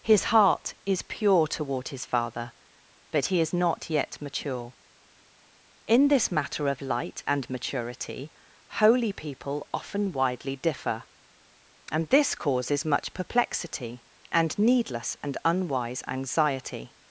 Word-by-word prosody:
His 215 -3 +5
heart 215 -3 +4
is 195 -2 0
pure 195 -7 +3
toward 140 -4 -3
his 135 -3 -7
father, 120 0 -2 0.6
but 145 -4 +2
he 185 -2 +2
is 160 0 +1
not 175 -1 +1
yet 155 -3 -1
mature. 130 -4 -5 1.1
In 250 +5 +6
this 280 -8 +4
matter 150 -2 -1
of 140 0 -1
light 125 -3 -3
and 145 -3 0
maturity 130 +2 -5 0.4
holy 225 +1 +5
people 145 -4 -7
often 200 -1 -2
widely 135 -1 -1
differ, 150 +2 -2 0.9
and 155 +1 -1
this 285 +2 +5
causes 140 +1 0
much 150 -2 0
perplexity 170 - -2 0.3
and 165 -2 +2
needless 220 - +2
and 145 -2 -4
unwise 140 -9 0
anxiety. 135 - -1
145 Hz, 125 wpm, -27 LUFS, 130-185 Hz, 1.1 s, In